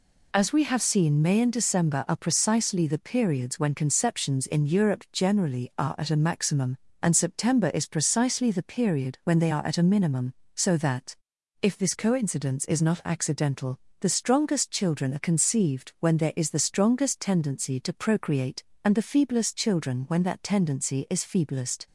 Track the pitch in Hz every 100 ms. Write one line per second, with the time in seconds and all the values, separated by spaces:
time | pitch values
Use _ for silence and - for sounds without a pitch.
0 | _ _ _ 196 196 302 269 247 - 208
1 | 160 147 160 208 240 226 - 185 165 139
2 | - 165 - - - 226 - 190 156 147
3 | - 247 208 135 123 - 147 143 151 -
4 | 233 - - 135 - 151 147 180 214 190
5 | - - 190 208 160 123 123 - 143 -
6 | 151 151 160 180 - 143 127 131 - _
7 | 170 165 175 - 226 262 175 - - 160
8 | - 226 247 - 247 185 - - 226 151
9 | 131 - - 165 165 151 - 170 170 208
10 | 170 127 123 - - - - 170 151 123
11 | - - _ _ _ _ 208 - 185 -
12 | 220 262 208 147 139 131 - 151 160 175
13 | 180 165 - 143 147 135 131 131 - -
14 | 185 - - 262 302 285 - - 190 147
15 | 135 143 - 165 - 226 175 131 - _
16 | 165 160 156 - 156 156 - - 214 247
17 | 277 - - 180 147 135 - 131 - -
18 | - 208 - 139 127 - - - 208 208
19 | - 285 285 240 214 - 226 180 139 127
20 | 135 165 180 - - 208 160 135 - 135
21 | - 185 - 196 151 135 123 - -